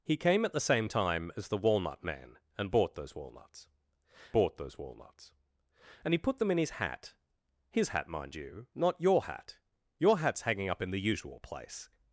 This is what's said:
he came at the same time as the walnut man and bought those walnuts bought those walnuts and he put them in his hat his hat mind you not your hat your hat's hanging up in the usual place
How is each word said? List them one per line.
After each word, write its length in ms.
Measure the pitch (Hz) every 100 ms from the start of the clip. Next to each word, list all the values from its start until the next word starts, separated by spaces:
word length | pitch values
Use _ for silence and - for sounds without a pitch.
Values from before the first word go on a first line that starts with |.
he 140 | - 156
came 280 | 175 202
at 80 | 220
the 60 | 147
same 280 | - 120 107
time 440 | 113 92 82 85 -
as 100 | -
the 100 | 104
walnut 460 | 107 107 85 67
man 340 | 82 71 62 - _ -
and 140 | 101
bought 240 | 113 90
those 200 | - 71
walnuts 520 | - 67 58 - - - _ _ _ _ - -
bought 260 | 113 87 -
those 200 | 69 -
walnuts 540 | 69 57 - _ - _ _ _ _ _ - -
and 80 | 165
he 60 | 165
put 200 | - 262
them 120 | 208
in 80 | 170
his 120 | 156
hat 440 | - 87 62 - _ _ _ _ _ _
his 180 | 226 208
hat 200 | 82 73
mind 260 | 80 69
you 320 | 80 69 95 127
not 260 | - 170 -
your 240 | 175 180
hat 340 | - - - - _ _ _ _
your 200 | 202 208
hat's 240 | 156 -
hanging 260 | - 98 98
up 120 | 87
in 100 | 92
the 100 | 98
usual 400 | 101 98 69 64
place 480 | - 67 58 - - _ _